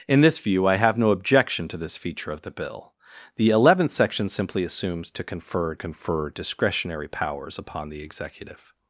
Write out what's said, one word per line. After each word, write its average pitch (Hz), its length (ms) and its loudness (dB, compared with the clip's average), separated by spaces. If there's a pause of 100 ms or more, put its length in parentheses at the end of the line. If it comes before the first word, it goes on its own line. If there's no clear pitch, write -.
In 139 140 6
this 156 180 6
view 92 260 2
I 95 120 4
have 110 200 4
no 113 140 4
objection 101 560 2
to 85 100 -10
this 80 200 -8
feature - 340 -8
of 78 100 -8
the - 100 -12
bill.. - 420 -12 (420)
The 110 140 4
eleventh 147 420 6
section 107 380 0
simply 95 340 -2
assumes 85 480 -4
to - 120 -10
confer 85 520 -4
confer 78 560 -6
discretionary 82 800 -4
powers 73 500 -6
upon 76 320 -10
the 76 120 -12
Executive. - 680 -14 (180)